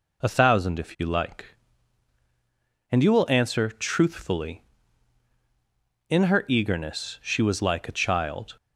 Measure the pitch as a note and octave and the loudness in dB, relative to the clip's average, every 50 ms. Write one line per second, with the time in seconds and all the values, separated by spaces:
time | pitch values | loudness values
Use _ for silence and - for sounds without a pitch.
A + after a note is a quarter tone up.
0 | _ _ _ _ - A#2+ - - B2+ B2+ A#2 G2+ F2 F#2 E2+ D#2+ D#2+ - - _ | _ _ _ _ -4 -2 2 4 4 4 4 2 0 -2 -4 -4 -6 -8 -6 _
1 | F2 E2 E2+ E2+ D#2+ - - - - - _ _ _ _ _ _ _ _ _ _ | -4 -2 -2 -2 -2 -4 -10 -20 -20 -20 _ _ _ _ _ _ _ _ _ _
2 | _ _ _ _ _ _ _ _ _ _ _ _ _ _ _ _ _ _ - B2 | _ _ _ _ _ _ _ _ _ _ _ _ _ _ _ _ _ _ 2 4
3 | C3+ G3+ A3+ A#3 F#3 - C3+ B2 A#2+ A#2 - B2 A2 A2 - _ - - - - | 4 6 4 4 4 4 2 2 2 0 0 -2 -2 -2 -4 _ -8 -4 2 2
4 | E3 E3+ - - - - F#2 E2 D#2 D#2+ E2+ - _ _ _ _ _ _ _ _ | 2 2 2 -8 -6 -4 -4 -4 -4 -8 -12 -14 _ _ _ _ _ _ _ _
5 | _ _ _ _ _ _ _ _ _ _ _ _ _ _ _ _ _ _ _ _ | _ _ _ _ _ _ _ _ _ _ _ _ _ _ _ _ _ _ _ _
6 | _ _ D#3 F3 G3 F3 G3 G3+ - - B2+ A#2 G#2 G2+ F#2 E2 D#2+ D2+ - - | _ _ 2 2 4 4 2 0 2 2 0 0 2 0 -2 -2 -4 -8 -10 -12
7 | - - - - _ - - - A2+ G#2 F#2+ - G2+ F#2 E2+ E2 - - - - | -14 -14 -16 -14 _ -6 -2 0 2 2 2 2 0 0 0 -2 -6 -10 -6 -4
8 | - - F#2 F2 D#2+ D2+ D2+ F#2 A2 - - _ _ _ _ | -2 0 0 0 -2 -4 -8 -10 -12 -14 -18 _ _ _ _